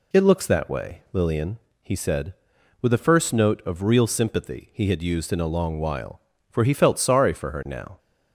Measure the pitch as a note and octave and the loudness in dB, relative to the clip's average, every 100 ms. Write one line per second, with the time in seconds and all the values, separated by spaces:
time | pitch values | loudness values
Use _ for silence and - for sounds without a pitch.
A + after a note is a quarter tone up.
0 | _ F#3+ G3 F#3 - F2 - C2+ G1+ E2+ | _ 4 4 2 2 -2 0 -6 -8 -16
1 | _ F#2+ E2+ D#2 D#2+ A2+ _ _ - F#2+ | _ -2 0 0 -4 -6 _ _ -6 -4
2 | - D2 C#2+ - _ _ _ _ B2 A#2 | -2 -4 -4 -14 _ _ _ _ 0 2
3 | - E3 - A#2 G#2+ G#2+ - F2 G2+ A#2+ | 4 2 2 2 2 2 -6 -4 2 2
4 | A#2 - A2+ F2 - B1+ - - G2 F2 | 2 0 -2 -2 -6 -14 -12 -4 -2 0
5 | F2 E2+ - F2+ D#2+ E2+ E2 D#2 D#2 C#2 | -2 -2 -2 -4 -2 -2 -4 -4 -4 -4
6 | G1+ - _ _ _ - A#2 C#3+ D3+ G#2+ | -10 -16 _ _ _ 0 0 4 2 2
7 | - C3 A#2+ D#2+ C#2 C#2 C#2 B1+ G1+ - | 0 2 2 0 -8 -8 -8 -10 -12 -20
8 | _ _ _ | _ _ _